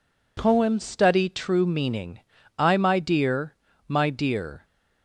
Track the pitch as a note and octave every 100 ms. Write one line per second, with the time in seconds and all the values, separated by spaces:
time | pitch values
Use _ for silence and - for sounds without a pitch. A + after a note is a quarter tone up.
0 | _ _ _ - A3 A3+ A3 A3 - -
1 | F#3+ F#3 F#3 - - F3+ F3+ D#3 C3+ A2
2 | F2 F#2+ _ _ _ - D#3 F#3+ F#3+ F#3+
3 | D#3+ D#3+ C3+ C3 D#3 _ _ _ - D3
4 | D3+ B2+ C#3+ A2+ D#2+ C#2+ _ _ _ _